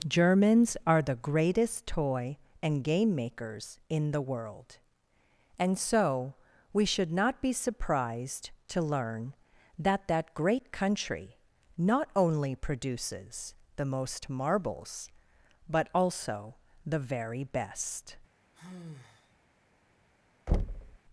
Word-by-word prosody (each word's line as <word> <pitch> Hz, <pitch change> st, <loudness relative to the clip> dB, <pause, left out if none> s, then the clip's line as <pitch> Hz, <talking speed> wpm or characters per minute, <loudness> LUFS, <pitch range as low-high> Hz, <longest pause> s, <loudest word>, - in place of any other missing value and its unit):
Germans 200 Hz, -, +7 dB
are 160 Hz, -1 st, +7 dB
the 135 Hz, -1 st, 0 dB
greatest 160 Hz, -, +2 dB
toy 135 Hz, -3 st, -2 dB, 0.2 s
and 150 Hz, -5 st, 0 dB
game 190 Hz, -, +4 dB
makers 115 Hz, -, -7 dB
in 155 Hz, -1 st, 0 dB
the 150 Hz, 0 st, 0 dB
world, 125 Hz, -1 st, -8 dB, 0.8 s
and 185 Hz, +1 st, +2 dB
so 140 Hz, -, +2 dB, 0.4 s
we 210 Hz, +1 st, +5 dB
should 190 Hz, -3 st, +2 dB
not 225 Hz, +9 st, +2 dB
be 265 Hz, -2 st, +1 dB
surprised 135 Hz, -, -2 dB, 0.2 s
to 180 Hz, -, 0 dB
learn 130 Hz, -4 st, -3 dB, 0.4 s
that 195 Hz, +3 st, +1 dB
that 160 Hz, -1 st, 0 dB
great 225 Hz, +11 st, +1 dB
country 200 Hz, +1 st, -2 dB, 0.4 s
not 235 Hz, -, +3 dB
only 155 Hz, -8 st, +3 dB
produces 125 Hz, -6 st, -6 dB, 0.2 s
the 145 Hz, -, -3 dB
most 130 Hz, 0 st, -4 dB
marbles, 150 Hz, +10 st, -2 dB, 0.6 s
but 160 Hz, -1 st, +1 dB
also 170 Hz, -, 0 dB, 0.3 s
the 160 Hz, 0 st, -1 dB
very 125 Hz, -2 st, -5 dB
best. 130 Hz, -, -5 dB
155 Hz, 100 wpm, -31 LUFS, 130-190 Hz, 0.8 s, Germans